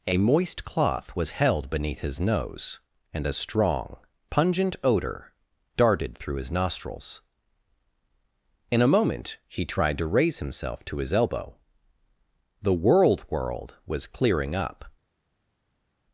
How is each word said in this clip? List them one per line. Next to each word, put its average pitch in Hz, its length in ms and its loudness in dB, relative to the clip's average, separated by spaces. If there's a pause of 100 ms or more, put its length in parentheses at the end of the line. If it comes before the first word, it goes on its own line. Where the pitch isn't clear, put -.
A 92 100 2
moist 135 480 2
cloth 101 500 -2
was 85 160 -2
held 95 380 0
beneath 76 300 -2
his 71 200 -4
nose, 87 600 -2 (340)
and 73 140 -2
a 71 60 0
strong, 85 640 0 (340)
pungent 175 520 2
odor 76 500 0 (440)
darted 101 400 2
through 71 200 -6
his 67 140 -6
nostrils. - 720 -4 (1500)
In 120 100 4
a 127 120 6
moment 135 440 0 (100)
he - 160 -6
tried 76 360 0
to 80 80 -2
raise 143 320 0
himself 67 460 -6
to - 120 -6
his 69 160 -2
elbow. 98 420 -2 (1080)
The 98 100 4
world 113 560 4
world 64 460 -4 (100)
was 76 220 -4
clearing 80 480 0
up. - 360 -6 (1200)